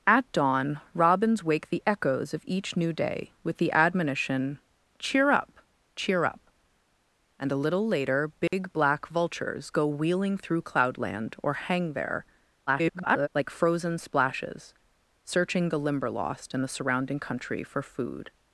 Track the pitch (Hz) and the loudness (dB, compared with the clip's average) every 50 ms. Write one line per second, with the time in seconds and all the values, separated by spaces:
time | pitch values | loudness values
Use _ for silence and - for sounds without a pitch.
0 | _ 202 214 262 262 _ - 170 143 135 131 131 131 143 147 151 - _ _ 170 | _ 6 6 6 4 _ 0 2 4 4 4 2 0 0 -4 -6 -10 _ _ 4
1 | 170 170 180 190 220 220 226 208 175 160 151 156 - _ - - _ 214 208 - | 6 6 6 6 4 2 2 2 2 0 0 0 0 _ -6 -2 _ -2 -2 2
2 | - 143 131 127 - 147 - 156 - - 185 190 - - - 180 170 165 156 - | 0 0 0 0 -2 -6 -6 -8 -6 -4 -4 -4 -4 -4 -2 -2 -2 -2 -2 -2
3 | - - - - - - _ _ _ 165 165 - 170 - - 156 160 175 180 185 | -2 -2 -2 -6 -8 -12 _ _ _ -6 -2 0 0 2 6 6 6 6 4 2
4 | 165 143 135 - - - 135 131 131 135 143 - _ _ _ _ _ _ _ _ | 0 0 -2 -4 -2 -2 -2 -2 -2 -4 -6 -8 _ _ _ _ _ _ _ _
5 | - - - 269 269 285 262 - - _ _ - _ _ _ _ _ _ _ - | -8 0 2 4 4 6 4 2 2 _ _ -20 _ _ _ _ _ _ _ -6
6 | - - 190 175 156 - - - _ _ _ _ _ _ _ _ _ _ _ _ | -2 0 2 2 2 0 -2 -4 _ _ _ _ _ _ _ _ _ _ _ _
7 | _ _ _ _ _ _ _ _ 139 139 139 139 139 156 175 190 220 226 196 143 | _ _ _ _ _ _ _ _ -4 -2 -2 0 0 0 0 0 0 0 0 -2
8 | 135 135 131 139 151 151 _ _ 175 170 185 196 185 185 _ 156 147 139 147 147 | 0 0 0 0 0 -4 _ _ -4 -2 -2 -4 -6 -6 _ 2 4 4 4 2
9 | - - 160 170 170 165 - - - - - 139 147 - - 165 151 151 147 143 | -4 -4 -2 -2 -2 0 -2 -6 -6 -6 -6 -8 -10 -4 -2 0 0 0 0 -2
10 | 156 165 175 185 196 196 196 190 - - 170 165 - - - 147 127 127 - - | 0 0 0 0 0 -2 -2 -4 -2 -2 -2 -2 -2 -2 2 2 2 2 0 -4
11 | 120 92 95 104 113 104 - - - 147 139 - - - 180 180 180 160 139 - | -4 -4 -4 -4 -6 -8 -8 -4 -2 -2 -2 -2 -2 -2 -2 -2 -2 -2 -4 -4
12 | 69 - - - - _ _ _ _ _ _ _ _ - 135 143 170 170 _ 175 | -4 -4 -4 -6 -6 _ _ _ _ _ _ _ _ -2 0 2 2 0 _ -2
13 | 180 - - - 143 147 _ 147 139 - - - 175 170 170 170 170 170 170 165 | 0 0 2 2 2 0 _ -2 -2 -2 0 2 2 4 4 2 -2 -4 -4 -4
14 | - - - 139 127 135 - - - - - - - - _ _ _ _ _ _ | -8 -2 2 2 2 2 0 -6 -8 -8 -10 -14 -16 -20 _ _ _ _ _ _
15 | _ _ _ _ _ - - 180 180 - - 185 175 170 160 151 147 147 143 139 | _ _ _ _ _ -2 0 0 0 2 0 0 0 0 0 0 -2 -2 -2 -2
16 | 131 117 107 107 90 76 - - - - - 131 131 127 - - 135 131 127 127 | -4 -4 -4 -4 -4 -4 -6 -8 -10 -6 -4 -4 -4 -4 -6 -4 -2 0 0 0
17 | 135 - 143 147 - - 127 123 - - 107 - - - - 139 135 - - - | 0 -2 -4 -6 -4 -6 -6 -6 -4 -6 -6 -6 -6 -6 -6 -6 -6 -6 -6 -6
18 | 120 73 65 67 - - _ _ _ _ | -6 -6 -6 -10 -14 -16 _ _ _ _